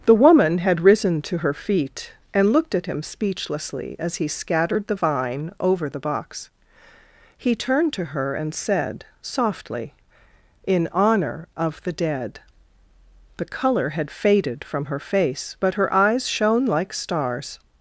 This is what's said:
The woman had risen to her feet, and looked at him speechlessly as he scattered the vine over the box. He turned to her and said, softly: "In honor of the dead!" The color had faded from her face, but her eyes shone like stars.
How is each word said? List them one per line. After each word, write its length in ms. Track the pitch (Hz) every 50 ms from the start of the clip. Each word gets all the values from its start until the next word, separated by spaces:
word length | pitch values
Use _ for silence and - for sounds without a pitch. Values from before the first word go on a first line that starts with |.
| -
The 80 | - 226
woman 440 | 202 254 311 339 285 175 156 170 180
had 220 | 170 196 180 165
risen 400 | 165 190 214 214 - 185 170 151 147
to 160 | - 185 160
her 140 | 156 143 143
feet, 600 | - - - 202 180 139 131 _ - - - - _ _ _ -
and 180 | 202 196 202
looked 220 | 233 311 330 - -
at 140 | 175 180
him 160 | 175 139 147 151
speechlessly 920 | - - _ 220 196 190 - - - 147 151 - - - 135 - - - -
as 160 | 165 175 -
he 120 | - 160
scattered 600 | 151 - - - - 175 160 165 170 - 214 208
the 80 | -
vine 600 | 208 185 - 156 147 127 131 123 123 143 151 160 - _
over 300 | - 185 190 175 165 131
the 100 | - 139
box. 520 | - 151 143 113 - _ - - - - _ _ _ _ _ - - - - - _ _ _ _ - _ _
He 180 | _ - 240 233
turned 380 | - - - 262 285 339 311 -
to 100 | - 170
her 300 | 139 139 147 135 139 139
and 180 | - 156 156 156
said, 540 | - - - 202 170 143 110 - - - - _ _ -
softly: 720 | - - - 247 214 190 - - - 117 120 110 - _ _ _ _ _ _ _ _ _ _ _ _ _ _ -
"In 220 | - 190 175 170 - -
honor 560 | 180 202 220 226 208 160 123 - 156 165 _ _
of 260 | - 165 160 151 - _
the 100 | 180 156
dead!" 480 | - 170 160 147 131 123 104 - - _ - _ _ _ _ _ _ _ _ _ _ _ - - - - _ _
The 100 | - 165
color 420 | - - - - 262 254 190 127 143
had 220 | 143 165 151 143
faded 520 | - - - 208 202 202 185 131 117 135 -
from 220 | - - 143 143
her 140 | 135 143 139
face, 580 | - - - 196 180 135 139 - - - - _
but 160 | - 190 185
her 160 | 214 196 -
eyes 360 | - 190 196 208 226 262 -
shone 400 | - - - 214 214 226 240 269
like 260 | 247 156 156 190 190 -
stars. 680 | - - - 185 156 139 123 123 127 139 - - - _ _ _ _